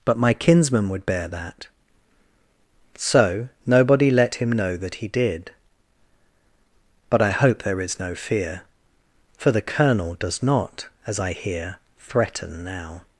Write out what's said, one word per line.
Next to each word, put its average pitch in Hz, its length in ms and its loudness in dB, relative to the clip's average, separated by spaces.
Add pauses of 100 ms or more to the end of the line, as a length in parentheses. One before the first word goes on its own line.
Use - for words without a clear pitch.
But 117 140 0
my 117 160 4
kinsman 131 560 4
would 95 160 -6
bear 87 220 -2
that; 87 400 -10 (1300)
so 110 540 2 (160)
nobody 131 440 6
let 123 260 2
him 117 160 -2
know 98 260 0
that 90 180 -8
he 110 120 -10
did. 98 440 -4 (1600)
But 117 120 2
I 104 100 2
hope 123 320 2
there 95 200 -4
is 92 180 -6
no 90 160 -6
fear; 90 480 -6 (760)
for - 140 2
the 110 100 2
Colonel 104 540 0
does - 260 -6
not, 127 460 -2 (200)
as 107 120 -6
I 92 140 -4
hear, 85 460 -8 (200)
threaten 85 680 -4
now. 85 380 -12 (180)